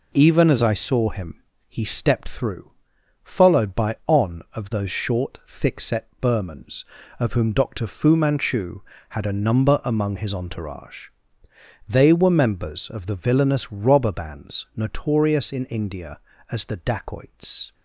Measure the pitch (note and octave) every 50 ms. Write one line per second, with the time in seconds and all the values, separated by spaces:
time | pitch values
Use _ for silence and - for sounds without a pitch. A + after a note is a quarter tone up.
0 | _ _ _ C#3 D3 D#3+ D#3 E3 E3+ E3 C#3+ A2 A#2 A2 G#2+ - - - C3+ A#2+
1 | A2+ G#2 - G2 F2 E2 - _ _ _ _ _ _ _ - - A2 - - -
2 | - C#3+ C3 - - - - - B2+ A2 F#2 - - _ _ _ _ _ _ _
3 | _ _ _ _ _ - - - F#3 F#3 E3+ C3+ A2 G2 F#2 - A2 G#2+ A2+ _
4 | _ - D#3+ C#3+ G#2+ F2 E2+ E2+ - _ - A2+ G#2 G2 A2+ G2+ G2+ F2+ - -
5 | - - A#2+ A#2 C#3 - - - _ - - - - C3 - - - - A#2 A2+
6 | _ _ _ _ - B2 A#2+ G#2+ F#2+ F2 D2+ - - - - - - _ - -
7 | - - - - A#2+ A2 - A#2+ A2+ A2 G#2 C3 C3 - - - A#2 G2+ - -
8 | - D3+ E3 E3 D#3 D3 D3 C#3 - - - A2+ F#2 F2 F2 - - - - -
9 | _ _ - A2 G2+ G#2 G2 G2+ G#2 - A#2 C3 C3+ C#3 D3 - - B2+ A2+ G#2+
10 | G#2 G2+ G2+ E2+ A2 G2+ G#2 F#2 F#2 E2+ - - E2 D2 C#2 - - - - -
11 | - - _ _ _ _ _ _ - _ _ _ - - - _ - - G2+ C3
12 | C#3 D#3 E3 E3+ F#3 F#3 F3 D#3+ C3+ A2+ G2+ F2 F2+ D#2 D#2 - - - - A2
13 | F2 F#2 G#2 F2+ - B2 B2+ C3+ C#3+ C#3 C#3 C3 - - G#2 G2 G2+ B2 C#3 C#3+
14 | B2 G#2+ F2 - E2+ D#2 D2 C#2+ C#2+ - - - - _ _ - G#2+ G#2 - -
15 | - D3+ D3 D3+ D3+ D#3 D3+ C#3+ - - C#3 C3 B2+ - A#2+ A2+ G#2+ F#2+ G2 F#2
16 | E2+ D2+ D2 - _ _ _ _ - _ - A2+ - - G#2+ F2+ _ - A2+ G2
17 | - - - E2+ - - _ _ - - - - - - _ _